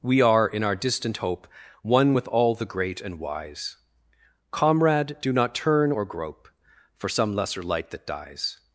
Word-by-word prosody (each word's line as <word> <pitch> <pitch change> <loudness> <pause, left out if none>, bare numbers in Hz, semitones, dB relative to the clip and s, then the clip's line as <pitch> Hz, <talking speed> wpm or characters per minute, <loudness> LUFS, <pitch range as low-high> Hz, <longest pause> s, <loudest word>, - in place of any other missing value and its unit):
We 130 +2 +4
are, 110 -2 +6
in 105 +1 -3
our 100 -2 +1
distant 120 +1 -2
hope, 90 -3 -5 0.4
One 130 +5 +5
with 125 -1 0
all 115 0 +3
the 115 0 -6
great 95 -1 -4
and 90 -4 -9
wise: 75 -1 -8 0.7
Comrade, 150 -1 +3
do 130 - 0
not 125 -1 +2
turn 150 -2 +3
or 105 -8 -1
grope - - -10 0.5
For - - -5
some 105 -2 +1
lesser 100 -2 -3
light 85 - -4
that - - -12
dies. - - -6
115 Hz, 170 wpm, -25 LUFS, 100-130 Hz, 0.7 s, are